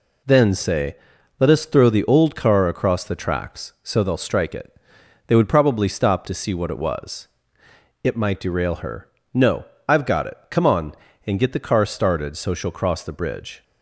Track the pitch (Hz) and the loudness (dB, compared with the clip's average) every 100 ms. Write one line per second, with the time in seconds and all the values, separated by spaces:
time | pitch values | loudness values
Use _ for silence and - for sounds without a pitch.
0 | _ _ - 131 110 92 - 80 71 - | _ _ 4 6 6 2 -2 -2 -4 -8
1 | _ _ _ _ 135 156 - 147 123 107 | _ _ _ _ 4 4 4 4 6 4
2 | - 143 160 - 117 101 90 82 101 90 | 4 4 2 0 2 2 2 0 -2 -2
3 | - 90 - 69 50 - - _ - 117 | -4 -8 -4 -6 -6 -16 -20 _ -4 -2
4 | 95 82 - 104 82 - - _ _ _ | -2 -4 -4 -4 -2 -8 -14 _ _ _
5 | _ _ _ 113 110 151 147 113 101 - | _ _ _ 2 4 4 2 0 -2 0
6 | 113 92 - 92 - 87 85 65 76 - | 0 0 -4 -8 -6 -4 -6 -4 -4 -6
7 | - - - _ _ _ _ _ _ _ | -10 -16 -18 _ _ _ _ _ _ _
8 | 131 113 107 98 92 87 87 82 65 55 | -4 -2 -4 -2 -4 -2 -2 -4 -8 -12
9 | _ _ _ 127 127 71 - _ - 151 | _ _ _ 2 2 0 -8 _ 0 0
10 | 127 85 - - _ - 170 92 78 - | 0 -2 -4 -12 _ 0 2 0 -4 -14
11 | _ _ - 98 123 151 - 113 101 - | _ _ -6 -2 -2 -4 0 0 0 -2
12 | 98 85 73 76 - 87 92 - 92 82 | -2 -2 -4 -8 -8 -6 -6 -4 -4 -4
13 | - 76 80 50 - - _ _ | -8 -8 -8 -8 -14 -20 _ _